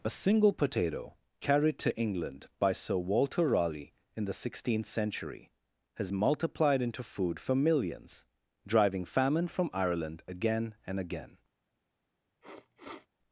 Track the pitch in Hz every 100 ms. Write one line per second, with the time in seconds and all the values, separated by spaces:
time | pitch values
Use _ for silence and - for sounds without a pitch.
0 | 135 - 190 214 208 196 139 113 85 69
1 | 58 - _ _ - 143 156 - 135 -
2 | 113 92 78 69 - _ 98 92 - 95
3 | 90 107 135 - 160 101 85 76 73 _
4 | _ - 101 95 120 - - 110 110 -
5 | 107 - 76 55 - _ _ _ _ -
6 | 95 98 110 147 160 - 151 139 120 -
7 | 113 - 90 82 - 131 151 156 92 60
8 | 57 - - _ _ _ 101 110 104 95
9 | 87 - 135 156 175 - 175 95 92 87
10 | 78 80 - 90 110 110 113 110 - 95
11 | 87 82 - - _ _ _ _ _ _
12 | _ _ _ _ - - _ _ - -
13 | _ _ _